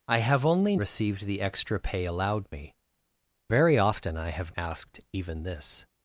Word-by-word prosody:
I 115 Hz, 0 st, +4 dB
have 135 Hz, +4 st, +3 dB
only 190 Hz, +5 st, +4 dB
received 105 Hz, -, +1 dB
the 100 Hz, -1 st, -3 dB
extra 100 Hz, -1 st, 0 dB
pay 90 Hz, -, -4 dB
allowed 95 Hz, +4 st, -2 dB
me; 75 Hz, +1 st, -14 dB, 0.7 s
very 155 Hz, -2 st, +6 dB
often 100 Hz, -4 st, +1 dB
I 80 Hz, +1 st, -5 dB
have 85 Hz, +1 st, -7 dB
asked 85 Hz, -1 st, -6 dB
even 85 Hz, -4 st, -6 dB
this. 85 Hz, -6 st, -5 dB
95 Hz, 160 wpm, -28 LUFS, 85-115 Hz, 0.7 s, very